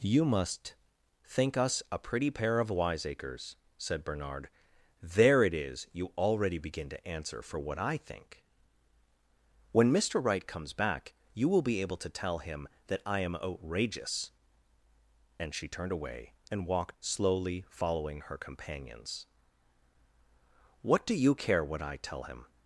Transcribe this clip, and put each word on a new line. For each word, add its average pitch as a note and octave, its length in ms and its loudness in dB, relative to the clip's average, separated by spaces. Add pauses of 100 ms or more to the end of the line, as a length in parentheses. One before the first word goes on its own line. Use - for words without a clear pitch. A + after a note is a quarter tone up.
"You B2+ 220 6
must G2+ 480 0 (540)
think C3 300 2
us B2+ 340 2
a - 80 -2
pretty C3+ 320 0
pair A2+ 260 0
of A2+ 140 2
wiseacres," D#2 840 -2 (220)
said D#2+ 260 -4
Bernard. C#2 460 -6 (500)
"There A2+ 440 8
it F2+ 100 4
is C#2 400 -6
you F2 240 -4
already G2 400 2
begin D#2 320 -6
to - 180 -10
answer D#2 360 -8
for - 160 -6
what C#2+ 180 -4
I B2+ 200 -2
think. - 460 -16 (1300)
When A#2 200 8
Mister G3+ 280 2
Wright G#2+ 280 0
comes D#2 260 -8
back G2 400 -2 (220)
you A#2 120 2
will F#3+ 140 4
be A#2+ 200 0
able F#2 160 -4
to - 120 -8
tell F2 300 -2
him D2+ 280 -8 (200)
that - 180 -2
I G2+ 140 0
am F2+ 160 0
'outrageous'!" F2+ 960 -4 (1040)
And D#2 160 -6
she - 140 -8
turned F2+ 240 -6
away B1+ 420 -6 (160)
and G2+ 160 -4
walked F2 340 0
slowly F#2 720 0
following D2+ 520 -2
her - 180 -12
companions. B1+ 880 -12 (1500)
"What D3 240 4
do - 80 0
you C#3 220 6
care F2+ 280 2
what D2+ 200 -4
I C#2+ 140 -6
tell C2+ 260 -8
him?" B1 240 -14 (180)